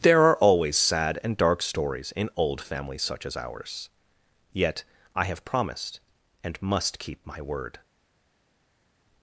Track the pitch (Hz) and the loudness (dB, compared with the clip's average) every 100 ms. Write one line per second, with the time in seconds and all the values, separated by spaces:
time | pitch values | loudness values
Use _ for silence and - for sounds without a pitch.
0 | 165 165 160 - 104 87 78 - - 82 | 8 8 6 8 6 6 2 0 0 2
1 | 80 82 117 110 85 85 - - 73 65 | 0 -2 -4 2 2 2 -2 -2 -2 -4
2 | 69 - 107 - 78 67 - 71 71 67 | -8 -6 -6 0 -2 -2 -8 -8 -8 -6
3 | - - 67 64 60 58 - - - _ | -6 -6 -8 -8 -8 -12 -12 -14 -16 _
4 | _ _ _ _ _ 92 82 - - _ | _ _ _ _ _ 0 0 -2 -16 _
5 | _ 92 92 85 - 127 95 60 - - | _ -4 -2 -4 -4 -2 -2 -6 -12 -14
6 | _ _ _ _ 90 82 98 98 - - | _ _ _ _ -10 -6 -2 -2 -2 -8
7 | - - - 73 71 71 62 - _ _ | -14 -12 -14 -12 -8 -8 -8 -14 _ _
8 | _ _ _ _ _ _ _ _ _ _ | _ _ _ _ _ _ _ _ _ _
9 | _ _ | _ _